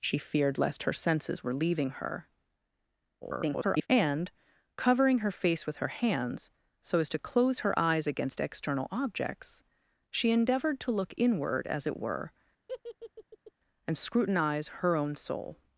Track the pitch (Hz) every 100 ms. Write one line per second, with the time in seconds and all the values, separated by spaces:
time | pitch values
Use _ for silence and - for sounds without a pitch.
0 | - 147 - 151 139 139 143 - - -
1 | 175 156 - - 127 131 170 160 135 -
2 | - - - _ _ _ _ _ _ _
3 | _ _ - - 151 143 202 170 - 254
4 | 156 143 180 _ _ _ _ - 247 247
5 | 269 254 208 - 180 165 - - 135 -
6 | 233 143 120 175 - _ _ _ - 170
7 | 156 151 - 247 254 254 202 - 165 160
8 | 151 139 131 - 143 - - 139 131 208
9 | 269 - 123 - - - _ _ _ _
10 | _ - 233 233 233 262 311 285 - 214
11 | 190 - 247 190 131 123 - 147 147 -
12 | 110 76 - _ _ _ - 494 480 -
13 | 453 - - - - _ _ _ - 160
14 | - 233 208 190 156 151 151 - 180 160
15 | 147 147 - - - - _